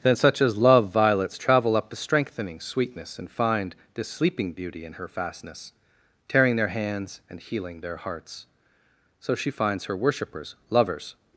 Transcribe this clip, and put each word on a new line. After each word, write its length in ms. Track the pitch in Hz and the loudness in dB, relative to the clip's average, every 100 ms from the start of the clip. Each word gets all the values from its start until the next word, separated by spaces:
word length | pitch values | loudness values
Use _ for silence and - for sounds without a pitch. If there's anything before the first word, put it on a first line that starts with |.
Then 120 | 127 | 4
such 260 | 120 143 - | 6 4 4
as 180 | 131 104 | 0 4
love 320 | 123 127 101 | 8 8 6
violets 480 | 110 107 101 95 - | 4 4 4 0 -2
travel 400 | - 131 117 110 | 2 4 4 0
up 140 | - | -2
the 60 | - | -12
strengthening 640 | - 151 139 - 98 82 | -2 0 0 -6 -8 -8
sweetness 580 | - 131 123 85 - - | -6 -2 -2 -4 -14 -12
and 120 | 90 | -12
find 440 | - 117 110 95 - _ - | -2 0 0 -4 -10 _ -10
this 120 | 110 | -10
sleeping 440 | - 170 175 95 | -2 -2 0 -6
beauty 340 | 82 90 82 80 | -6 -10 -10 -14
in 80 | |
her 140 | 80 90 | -12 -10
fastness, 640 | - 87 - 87 76 - _ _ _ _ _ - | -6 -8 -8 -16 -16 -18 _ _ _ _ _ 0
tearing 280 | 139 127 113 | 2 4 2
their 120 | 104 | -2
hands 520 | 107 104 101 95 - _ | -2 -4 -4 -8 -12 _
and 120 | 92 | -16
healing 400 | - 110 90 85 | -8 -8 -8 -10
their 160 | 87 82 | -10 -8
hearts. 500 | 95 82 - - - _ _ _ _ _ _ _ | -8 -10 -12 -18 -18 _ _ _ _ _ _ _
So 140 | - | -4
she 160 | 127 - | -2 -4
finds 360 | - 104 98 - | -2 -2 -2 -6
her 100 | 95 | 0
worshippers, 600 | 127 - - 78 73 - _ | 0 0 -8 -8 -14 -18 _
lovers. 460 | 117 101 76 - - _ | 2 4 -2 -10 -18 _